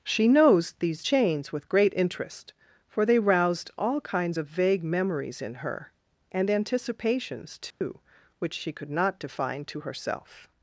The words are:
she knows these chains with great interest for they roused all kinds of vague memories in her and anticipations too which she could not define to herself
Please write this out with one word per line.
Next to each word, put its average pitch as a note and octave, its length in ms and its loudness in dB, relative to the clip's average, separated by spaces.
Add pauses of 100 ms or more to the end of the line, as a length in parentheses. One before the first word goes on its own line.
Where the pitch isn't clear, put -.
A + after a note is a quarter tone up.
she - 240 2
knows B3+ 520 6
these E3 260 -2
chains F3+ 520 0
with D3 160 -6
great G3+ 260 4
interest - 600 -4 (340)
for G#3+ 180 0
they A#3+ 120 4
roused F3+ 600 2
all C4+ 220 -2
kinds F3 380 -2
of D#3 120 -4
vague F3+ 360 0
memories D#3+ 580 -2
in A#2 140 -8
her B2+ 360 -8 (400)
and F#3+ 180 0
anticipations A3+ 1080 -4
too - 420 -8 (380)
which E3 160 -4
she - 180 -8
could C#3+ 180 -12
not F#3 300 -2
define C3 460 -6
to D3 160 -10
herself - 680 -10 (140)